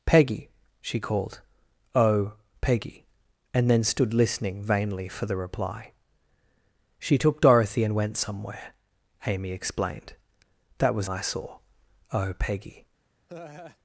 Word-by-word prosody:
"Peggy!" 145 -10 +5 0.3
she - - -3
called. - - -4 0.5
"Oh, 105 -4 +4 0.3
Peggy!" 120 -4 -2 0.5
and 125 -1 +3
then 115 -1 +5
stood 115 +1 +2
listening 115 -4 +1
vainly 100 -3 -1
for - - -6
the 100 -1 -2
reply. 90 -1 -7 1.0
"She 145 - +2
took 155 +2 +2
Dorothy 120 -4 +7
and 105 -1 -1
went 105 +1 -1
somewhere," 100 -1 -5 0.5
Amy 95 -2 -3
explained. 95 - -5 0.6
"That - - +3
was 100 -3 -3
I 95 -1 -5
saw. - - -5 0.5
Oh, 95 -1 -2
Peggy! 100 +2 -7
105 Hz, 115 wpm, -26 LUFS, 100-120 Hz, 1.0 s, Dorothy